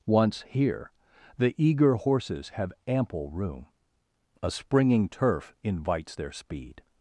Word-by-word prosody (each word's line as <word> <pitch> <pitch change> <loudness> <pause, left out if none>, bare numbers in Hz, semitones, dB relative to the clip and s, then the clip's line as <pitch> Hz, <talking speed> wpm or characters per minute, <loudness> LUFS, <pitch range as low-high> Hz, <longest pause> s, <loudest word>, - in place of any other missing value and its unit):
Once 110 -1 +4
here 135 0 -1 0.5
the 125 -1 +2
eager 150 -3 +5
horses 120 - -1
have 95 -3 -6
ample 125 - -2
room; 80 -6 -7 0.7
a - - -2
springing 125 -8 +3
turf - - -1
invites 95 -8 -3
their - - -8
speed. 65 -4 -12
110 Hz, 120 wpm, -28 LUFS, 90-130 Hz, 0.7 s, eager